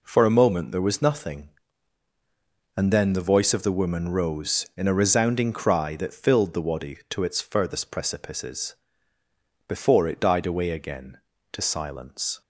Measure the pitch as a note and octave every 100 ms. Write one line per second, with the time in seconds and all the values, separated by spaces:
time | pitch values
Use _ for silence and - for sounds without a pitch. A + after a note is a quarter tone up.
0 | - - A2 A#2 B2 F2+ C#2+ F#2 F#2+ -
1 | D3 D3 - D2 D2 _ _ _ _ _
2 | _ _ _ _ _ _ _ - G2 G#2+
3 | G2 F#2+ F2 G2+ G2+ G#2 G2+ F#2 F#2 E2+
4 | E2+ F#2 E2+ D2+ D2 - - - G2 F#2+
5 | G2+ A#2 A#2 A#2+ A#2 A2 A2 F2 D2+ D#2
6 | F2+ - - B2+ F#2+ F2 D#2+ D#2+ C#2+ C#2+
7 | _ - F2+ - - G#2 F2+ - - -
8 | - - - D#2 B1+ B1+ - - _ _
9 | _ _ _ _ _ _ - G#2+ - A#2
10 | E2 D2+ G2 F2+ F2 F2 F2 E2 D2+ C#2
11 | C2+ - _ _ _ - - D#2+ D2 C2
12 | C2 - - -